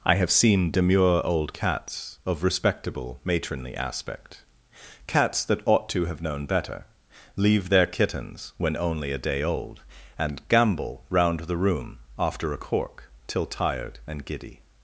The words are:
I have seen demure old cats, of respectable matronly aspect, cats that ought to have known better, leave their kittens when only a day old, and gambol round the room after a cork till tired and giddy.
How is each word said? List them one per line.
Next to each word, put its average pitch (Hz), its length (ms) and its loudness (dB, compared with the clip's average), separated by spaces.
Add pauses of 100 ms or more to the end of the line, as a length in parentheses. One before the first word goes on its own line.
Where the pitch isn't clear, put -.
I 87 120 4
have 92 160 2
seen 95 400 4
demure 92 520 4
old 78 300 0
cats, - 720 -6
of 85 180 -2
respectable 71 800 -2
matronly 71 520 -4
aspect, - 680 -10 (640)
cats - 400 0
that 104 180 0
ought - 260 2
to 90 160 0
have 82 180 -8
known 73 240 -4
better, 73 380 -4 (500)
leave 101 340 4
their 92 160 6
kittens - 720 -4
when 80 180 0
only 80 360 -2
a 69 80 -4
day 71 240 -2
old, 62 380 -4 (360)
and 76 300 -4
gambol 80 640 2
round 87 300 4
the 85 160 -4
room 73 420 -2 (180)
after 82 340 -2
a 69 60 -6
cork - 560 -4 (160)
till 87 180 -2
tired 65 600 -4
and 76 160 -8
giddy. - 400 -10 (200)